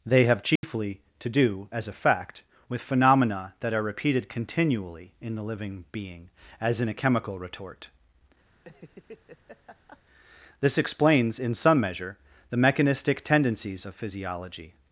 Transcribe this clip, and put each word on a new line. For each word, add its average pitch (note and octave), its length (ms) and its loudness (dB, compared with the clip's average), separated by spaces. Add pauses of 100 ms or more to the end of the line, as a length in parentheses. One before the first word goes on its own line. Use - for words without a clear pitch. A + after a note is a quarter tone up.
They B2+ 200 6
have A#2 160 4
chiefly G#2+ 580 -2 (200)
to B2 100 -6
do, A2 420 2
as A2+ 160 -6
a G2+ 60 -10
fact, - 480 0 (260)
with A#2+ 140 -6
phenomena B2+ 800 4
that A#2 140 -2
are A2 80 0
repeated A#2 480 -2
continually G2+ 880 -2
in A#2 140 -8
the A2 80 -6
living G2+ 480 -8
being, F2+ 400 -10 (300)
as A2+ 200 0
in A#2+ 80 0
a G#2 60 -4
chemical A2+ 440 0
retort. F2+ 500 -14 (2750)
This C#3+ 180 2
explains, C#3 600 2
in A#2+ 160 -2
some D#3+ 240 4
measure, F#2+ 380 -4 (340)
the B2 60 -2
mechanistic C3+ 680 2
tendencies A2+ 640 0
of G2 100 -10
physiology. F2+ 760 -8 (180)